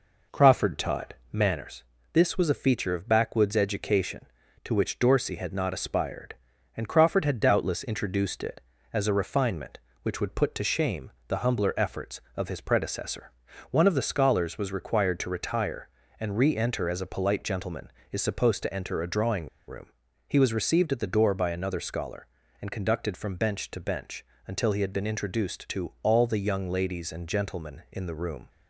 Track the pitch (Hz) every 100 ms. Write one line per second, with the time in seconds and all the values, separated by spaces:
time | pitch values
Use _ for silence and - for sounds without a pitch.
0 | _ _ _ - 139 127 101 82 85 69
1 | - - _ 107 101 78 - - _ _
2 | _ 160 175 - 165 135 135 123 92 87
3 | 104 110 113 110 101 107 101 104 - 101
4 | 90 - - _ _ _ - 107 92 -
5 | 123 131 - 87 87 95 92 90 - 92
6 | 76 - - - _ _ _ - 113 165
7 | 165 196 151 123 131 104 90 87 - 107
8 | 101 98 98 - - - _ _ _ 113
9 | 104 101 92 143 127 87 64 - _ _
10 | - - 101 - 147 - - - 147 82
11 | 67 _ _ 95 123 117 101 - 101 -
12 | - - _ - 95 90 - 117 - -
13 | - - - _ _ - - 139 185 156
14 | - - 135 104 85 - 98 95 - 110
15 | 95 90 - 90 - 117 95 55 - _
16 | _ _ 107 101 - - 120 117 87 90
17 | 92 - 95 104 - 95 90 80 - _
18 | _ 98 - - 120 101 - 95 95 90
19 | 87 104 117 101 76 _ - 62 - _
20 | _ _ _ 143 131 113 - 170 165 139
21 | 95 107 110 98 87 85 95 90 - -
22 | 69 50 - _ _ _ 101 - 98 113
23 | - 90 104 90 110 101 - 92 87 85
24 | - - _ _ - 98 113 101 98 98
25 | 104 104 98 113 98 - - 98 87 _
26 | 107 113 120 110 101 98 92 92 92 87
27 | 82 85 82 104 104 90 78 71 - -
28 | 92 78 85 67 - _